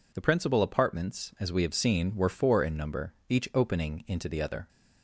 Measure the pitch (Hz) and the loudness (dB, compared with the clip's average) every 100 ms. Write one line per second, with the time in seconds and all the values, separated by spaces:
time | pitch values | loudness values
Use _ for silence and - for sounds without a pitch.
0 | _ - - 170 - 123 95 - 127 85 | _ -2 2 2 2 2 4 2 0 0
1 | 92 - - - 92 90 85 - 120 90 | -6 -6 -14 -8 -2 0 0 0 0 2
2 | 87 104 92 - 135 107 76 78 76 71 | 0 0 0 2 4 4 2 -2 -4 -6
3 | 78 _ _ 127 - 131 120 87 78 78 | -8 _ _ -2 0 0 0 0 -2 -6
4 | - 90 80 80 76 - 90 _ _ _ | -6 -6 -4 -4 -4 -6 -10 _ _ _